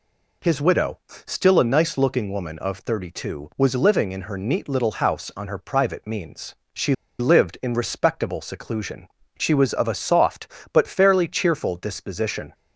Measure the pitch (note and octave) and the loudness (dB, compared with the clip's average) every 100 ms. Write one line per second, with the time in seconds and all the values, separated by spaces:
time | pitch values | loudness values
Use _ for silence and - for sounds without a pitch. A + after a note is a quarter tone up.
0 | _ _ _ _ E3+ D3+ C#3+ C#3 C#2+ - | _ _ _ _ -2 2 2 2 0 -4
1 | _ - - - F#3+ F#3 A#2 C#3 E3 - | _ -20 -12 2 4 6 4 2 2 2
2 | C3+ B2+ G2+ G2 E2 D#2 G2 F#2 - A2 | 0 0 -2 -4 -6 -4 -6 -4 -4 -4
3 | F2+ - A2 D#2 D2+ - C3+ B2 E3+ F#3+ | -4 -8 -8 -8 -10 0 2 4 2 2
4 | G2+ F#2+ F#2+ G2 G2+ F#3 - C3 A#2 - | -2 -4 -6 -6 -2 -2 -2 -2 -2 0
5 | A#2+ D#2 - - G2+ G2 - C3+ B2+ - | 0 0 -8 -10 -8 -8 -2 0 0 -4
6 | G#2 A2 D#2+ - - - _ - - C3+ | -6 -8 -8 -14 -18 -18 _ -6 -2 -2
7 | _ - B2 E3+ F2+ - B2 A#2 - - | _ -4 4 4 4 -4 -4 -2 -4 0
8 | E3 - G2+ F2 - F#2 - A2+ G#2 - | 0 0 -4 -4 -8 -14 -6 -6 -6 -10
9 | F#2+ _ _ _ - C#3+ C3+ - A2+ A2 | -16 _ _ _ 0 2 2 2 -2 -2
10 | - F3 G#2+ - - - - D#3+ - - | 2 4 4 0 -20 -20 2 2 2 4
11 | G3 F#3 E3+ - F3 D3+ G2+ F2 G#2+ - | 4 4 0 0 0 0 -2 -4 -6 -8
12 | - F2+ A2 - D2 _ _ | -10 -4 -4 -4 -10 _ _